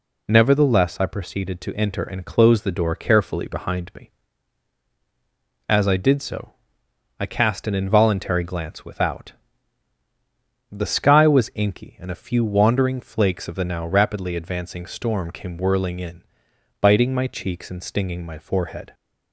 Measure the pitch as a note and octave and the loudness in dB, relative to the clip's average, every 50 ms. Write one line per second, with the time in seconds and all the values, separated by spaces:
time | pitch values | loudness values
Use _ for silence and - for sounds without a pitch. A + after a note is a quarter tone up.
0 | _ _ _ _ _ - G#2+ A2+ A#2 B2+ C#3 C#3+ D3 C3+ A#2+ G2 F2+ F2 - - | _ _ _ _ _ 4 6 6 6 6 4 4 4 4 4 2 2 2 0 -4
1 | F#2+ F#2 - G2+ F#2+ - - G2 F#2+ F2 F#2 F2+ - G#2 - - G#2+ G2+ F2+ G2+ | -4 -2 -2 -8 -8 -6 -6 -6 -6 -6 -6 -8 -8 -8 -4 -2 -2 -2 -2 -4
2 | - - - F#2+ F2+ - - - A2+ A#2 A#2+ G#2+ - G2+ F2 F#2+ E2+ E2 E2 _ | -6 -6 -8 -10 -10 -2 2 4 6 6 6 4 0 -4 -2 -2 -2 -2 -2 _
3 | - - A2+ G#2+ G2 - - E2+ F#2+ - - E2+ - - F#2 F2+ F2 F2 _ - | 0 2 2 2 2 0 -6 -6 -6 -6 -8 -8 -6 -4 -4 -4 -6 -8 _ -18
4 | - _ _ _ _ _ _ _ _ _ _ _ _ _ _ _ _ _ _ _ | -20 _ _ _ _ _ _ _ _ _ _ _ _ _ _ _ _ _ _ _
5 | _ _ _ _ _ _ _ _ _ _ _ _ _ - A2 G#2 G2 G2+ F#2+ F#2 | _ _ _ _ _ _ _ _ _ _ _ _ _ 0 0 2 2 2 0 2
6 | F#2+ B2+ C#3+ C#3+ - - - - - - _ _ _ _ _ _ _ _ _ _ | 2 2 2 2 -2 -10 -10 -10 -10 -14 _ _ _ _ _ _ _ _ _ _
7 | _ _ _ _ G2+ - - - A#2+ A2 G#2 - - A2 G2+ G2 G2 F#2+ G#2 G#2 | _ _ _ _ -10 -8 0 0 0 0 0 -2 -6 -4 -2 -2 0 4 4 4
8 | A2+ A2 G#2 F#2 - - F#2 F2 F2 E2 F2 E2+ D#2+ D#2 - - - - - - | 6 4 2 -2 -2 -2 -2 -2 -2 -4 -6 -6 -6 -8 -10 -14 -16 -16 -2 -2
9 | F#2+ E2 C#2+ - - - _ _ _ _ _ _ _ _ _ _ _ _ _ _ | -2 -2 -2 -6 -14 -20 _ _ _ _ _ _ _ _ _ _ _ _ _ _
10 | _ _ _ _ _ _ _ _ _ _ _ _ _ _ G#2 G2+ G#2 - - - | _ _ _ _ _ _ _ _ _ _ _ _ _ _ -6 -6 -6 -4 -4 0
11 | - C#3+ C#3+ D3+ D#3 D#3 D3 C3+ A2+ - _ G#2+ G#2+ G#2 F2+ - - - _ - | 4 6 6 6 6 6 4 4 2 0 _ -4 -4 -4 -4 -8 -16 -18 _ -14
12 | F2+ F#2 F2+ - _ - A#2+ A#2+ A#2 G#2+ G2+ G2+ G#2 A2+ B2 C3 C3 C3 C3 B2+ | -10 -10 -10 -10 _ -2 -2 0 0 2 4 4 4 4 4 2 0 0 -2 -6
13 | - - - - G#2 F#2+ F2+ - - - F2 F#2+ F2+ F2 F2 E2+ E2 E2 F#2 G2 | -10 -8 0 2 2 2 2 -2 -8 -8 -6 -4 -4 -4 -4 -6 -4 0 2 2
14 | G#2 G#2 - G2 F#2 F2+ F2 E2+ E2 - F#2 F2+ F2 - - F2 F2 - - - | 2 2 0 -6 -6 -4 -6 -6 -6 -6 -6 -6 -6 -8 -10 -12 -12 -12 -12 -6
15 | - A#2 A2 G2 F2 E2+ - - - F#2 F2 E2+ F#2 F#2+ F#2+ F#2+ F#2 F2+ F2+ F2+ | -4 -2 -2 -2 -4 -6 -10 -10 -10 -10 -6 -2 0 2 2 2 0 -2 -4 -6
16 | F2+ E2+ E2+ E2+ _ _ _ _ _ _ _ _ _ _ _ _ - G2+ G#2 G#2 | -8 -10 -10 -14 _ _ _ _ _ _ _ _ _ _ _ _ 4 4 6 4
17 | B2 C3 C3 B2+ B2+ B2 - - - G2 F2+ E2+ - - F#2 F2 - - _ G#2 | 2 0 0 -4 -4 -6 -8 -6 -6 -6 -6 -6 -8 -10 -10 -10 -10 -6 _ -4
18 | G2 F#2 F2 F2 E2+ E2 D#2+ D#2 _ _ G#2 F#2 E2+ - - E2 - - - _ | -4 -4 -4 -6 -8 -10 -10 -12 _ _ -2 -2 -2 -2 -8 -14 -14 -14 -20 _
19 | _ _ _ _ _ _ | _ _ _ _ _ _